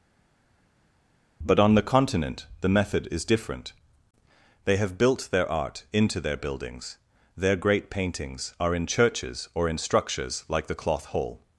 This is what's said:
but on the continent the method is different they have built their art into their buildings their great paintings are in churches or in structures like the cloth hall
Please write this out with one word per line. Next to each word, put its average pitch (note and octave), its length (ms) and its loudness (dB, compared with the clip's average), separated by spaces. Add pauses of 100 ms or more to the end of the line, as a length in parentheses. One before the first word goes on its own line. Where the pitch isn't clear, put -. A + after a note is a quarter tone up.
(1400)
but - 140 4
on G#2 160 8
the G#2+ 80 8
continent F#2+ 640 0 (140)
the F#2 100 0
method F#2+ 400 2
is E2 160 -4
different C#2+ 460 -2 (920)
they G2 120 2
have F#2 220 -2
built B2 340 2
their F#2 180 2
art D2+ 420 -4
into G#2 280 2
their D2+ 160 -2
buildings B1+ 640 -8 (400)
their F#2+ 180 2
great G2+ 320 0
paintings D#2+ 720 -6
are F2 160 0
in E2+ 100 -2
churches A2 680 -2
or E2+ 160 0
in D#2+ 80 -4
structures - 720 -2
like D#2+ 180 -2
the E2 80 -4
cloth D2+ 300 -4
hall C2 340 -4 (200)